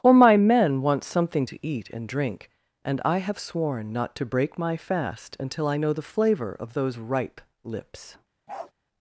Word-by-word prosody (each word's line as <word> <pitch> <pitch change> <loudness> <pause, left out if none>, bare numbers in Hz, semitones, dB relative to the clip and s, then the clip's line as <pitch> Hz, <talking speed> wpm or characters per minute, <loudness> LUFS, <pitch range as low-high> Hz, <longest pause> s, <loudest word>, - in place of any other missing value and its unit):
for 255 0 +9
my 245 -4 +11
men 205 - +5
want 145 -1 +1
something 170 -5 0
to 125 - -9
eat 140 -10 -6
and 115 -1 -9
drink, 135 0 -4 0.4
and 135 -2 -2
I 165 +3 +2
have 200 +1 -4
sworn 140 -10 -4
not 120 +1 -4
to 140 - -4
break 130 +7 -2
my 165 -1 -2
fast 160 -10 -5
until 140 +3 -4
I 145 - 0
know 150 +1 0
the 155 +1 -4
flavor 220 +6 0
of 115 +2 -12
those 130 -4 -2
ripe 125 +2 -4 0.2
lips." - - -12
145 Hz, 180 wpm, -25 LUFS, 130-170 Hz, 0.4 s, my